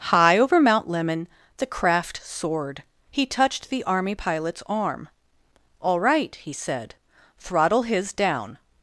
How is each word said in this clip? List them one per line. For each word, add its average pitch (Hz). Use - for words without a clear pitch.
High 170
over 277
Mount 226
Lemmon 165
the -
craft -
soared. 151
He 277
touched -
the 262
army 185
pilot's 165
arm. 175
"All 175
right," 269
he -
said, 131
"throttle 180
his 202
down." 139